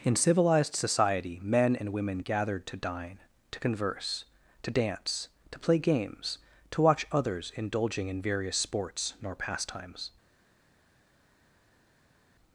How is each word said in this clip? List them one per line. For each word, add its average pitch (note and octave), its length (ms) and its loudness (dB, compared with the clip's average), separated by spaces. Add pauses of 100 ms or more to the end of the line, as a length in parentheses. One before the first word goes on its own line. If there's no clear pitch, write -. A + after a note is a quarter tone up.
In A#2+ 120 4
civilized E3 600 4
society F#2+ 680 0
men A#2+ 320 4
and G#2 180 -4
women G2+ 260 -2
gathered G#2 500 -2
to G2 100 -12
dine, F2+ 420 -8 (320)
to - 80 -12
converse, G#2 640 -2 (380)
to - 100 -6
dance, A2 600 -2 (220)
to - 80 -14
play E3 200 4
games, C3+ 580 0 (320)
to - 140 0
watch D#3 280 6
others A2+ 440 -2
indulging G#2+ 520 -2
in F#2+ 140 -4
various G2 380 -2
sports - 640 -4
nor F#2+ 120 -6
pastimes. - 760 -8 (2500)